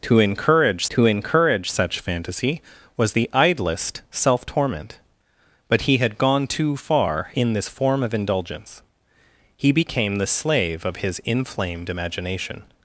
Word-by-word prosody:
To 115 -2 +5
encourage 100 - +3
to 120 -2 +4
encourage 105 - +2
such - - -1
fantasy 90 - -4 0.4
was 110 -3 +1
the 115 +1 +1
idlest 130 - +1
self 125 -2 +1
torment, 140 - -3 0.7
but - - +3
he 135 -2 +4
had 120 -4 0
gone 135 +2 +2
too 150 +1 -1
far 150 +1 -1
in 120 -3 0
this 105 -2 -2
form 135 0 0
of 115 - -4
indulgence. 100 -4 -4 0.7
He 140 - +3
became 130 -10 0
the 100 -1 -1
slave 90 - 0
of 90 -1 -4
his 95 -3 -4
inflamed 95 -8 -4
imagination. 90 +1 -6
115 Hz, 140 wpm, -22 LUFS, 95-135 Hz, 0.7 s, To